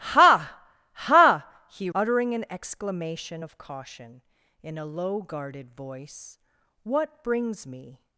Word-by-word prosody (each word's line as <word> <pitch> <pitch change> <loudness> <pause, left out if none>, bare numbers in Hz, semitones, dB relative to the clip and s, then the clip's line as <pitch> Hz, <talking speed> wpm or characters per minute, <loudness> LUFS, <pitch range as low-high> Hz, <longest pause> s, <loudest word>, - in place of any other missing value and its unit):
"Ha! - - +6 0.3
ha!" 335 0 +6 0.2
he 190 -3 -9
uttering 240 +4 -1
an 230 - -6
exclamation 170 -3 -9
of 160 - -16
caution 130 -3 -17 0.4
in 160 0 -13
a 155 - -10
low, 180 +7 -6
guarded 140 -8 -13
voice 135 +2 -16 0.5
"what 300 +5 -4
brings 235 - -5
me? 130 -1 -19
165 Hz, 115 wpm, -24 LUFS, 135-220 Hz, 0.5 s, Ha